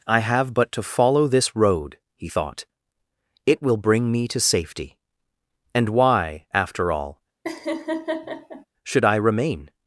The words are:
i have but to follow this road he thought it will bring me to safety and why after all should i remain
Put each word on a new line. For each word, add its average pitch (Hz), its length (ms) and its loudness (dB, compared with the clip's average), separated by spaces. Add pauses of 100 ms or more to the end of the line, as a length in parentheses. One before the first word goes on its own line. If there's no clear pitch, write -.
i 113 120 4
have 123 340 0
but 120 200 2
to 110 100 -6
follow 139 440 2
this 127 280 0
road 92 420 2 (180)
he 85 120 -12
thought 76 400 -6 (800)
it - 160 2
will 123 160 2
bring 110 360 2
me 120 160 -2
to 131 100 -6
safety 80 580 -2 (760)
and 120 140 2
why 107 640 2
after 90 400 0
all 73 280 -6 (1600)
should 127 180 0
i 107 140 4
remain 107 520 0 (180)